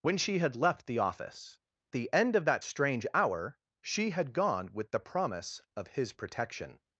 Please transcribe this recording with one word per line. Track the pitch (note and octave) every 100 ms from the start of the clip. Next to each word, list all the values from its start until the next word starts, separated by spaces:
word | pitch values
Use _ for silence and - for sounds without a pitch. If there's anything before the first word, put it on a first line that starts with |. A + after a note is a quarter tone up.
When | D#3 F#3
she | - F#3+
had | E3
left | A#2 E3+ - -
the | A#2
office, | F#2+ - - - - - _ _ _
the | B2+ A#2
end | F3+ A#3+
of | A3 D#3
that | B2
strange | - - C#3 B2 G#2+
hour, | F3 E3 F2 G2 - _ _
she | - - A3
had | F3 D3
gone | A#2+ G3 F#2+ F#2
with | G2+ G#2+
the | A2+
promise | - F3+ E3+ F2+ - - _ -
of | F2+
his | - A#2
protection. | - G2 - A#2 - C#2+ A#1+ _